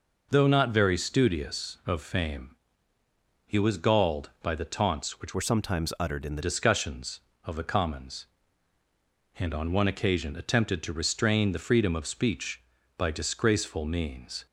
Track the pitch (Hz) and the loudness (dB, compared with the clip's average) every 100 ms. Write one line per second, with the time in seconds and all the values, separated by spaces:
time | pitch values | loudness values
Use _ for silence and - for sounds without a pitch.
0 | _ _ _ 143 139 139 127 110 98 87 | _ _ _ 4 6 4 4 4 4 4
1 | - 135 123 82 71 - - - - 85 | 0 2 4 2 -6 -8 -10 -10 -4 -4
2 | - 95 80 71 67 _ _ _ _ _ | -2 -2 -2 -6 -12 _ _ _ _ _
3 | _ _ _ _ _ 104 104 95 110 107 | _ _ _ _ _ 0 0 2 4 4
4 | 90 73 73 _ 87 78 85 - 101 76 | 4 0 -8 _ -4 -4 -6 0 0 0
5 | - - - 95 - 113 - 87 82 - | -6 -12 -8 -6 0 -2 0 -2 -2 -4
6 | 85 73 73 73 85 - 120 104 - 64 | -4 -4 -4 -4 -4 2 2 2 -2 -8
7 | 64 - _ _ - 80 78 104 85 69 | -12 -16 _ _ -10 -8 -2 0 -2 -4
8 | 65 - - _ _ _ _ _ _ _ | -12 -16 -18 _ _ _ _ _ _ _
9 | _ _ _ - 87 76 82 92 98 95 | _ _ _ -6 -4 -2 0 2 2 2
10 | 101 90 73 76 - 120 110 90 - 80 | 0 0 -2 -8 0 2 2 -2 -4 -4
11 | 82 - 113 107 104 85 - 120 101 82 | -4 0 2 4 2 0 2 4 4 -2
12 | 78 - 123 87 - - _ _ _ - | -4 -2 -2 -2 -8 -12 _ _ _ -4
13 | 85 80 87 - 113 104 - 87 78 87 | -4 -2 -6 0 2 2 -2 -6 -4 -2
14 | 78 64 60 - - | -4 -8 -14 -16 -14